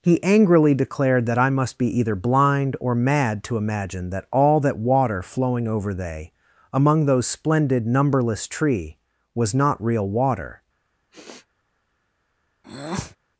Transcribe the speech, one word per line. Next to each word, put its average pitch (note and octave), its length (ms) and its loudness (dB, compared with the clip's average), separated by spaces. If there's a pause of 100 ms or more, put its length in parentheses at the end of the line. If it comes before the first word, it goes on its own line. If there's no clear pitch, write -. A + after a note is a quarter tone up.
He F3 220 2
angrily F3 500 6
declared C3 540 0
that A#2 100 0
I C3 140 2
must C3+ 260 -2
be A#2+ 220 -2
either A2 160 0
blind C3+ 640 0
or B2 160 -2
mad A#2+ 500 0
to A#2+ 120 -4
imagine G2 520 -4
that F#2+ 220 -8
all D3 300 4
that C3+ 160 0
water A#2 440 0
flowing B2 460 -4
over G#2 260 -4
they, E2 400 -8 (400)
among D3 320 2
those B2+ 220 2
splendid, C#3+ 580 -2
numberless B2+ 640 0
tree, G2+ 500 -4 (380)
was A2+ 180 -2
not C#3 300 0
real A2 260 -2
water! G2+ 540 -4 (2750)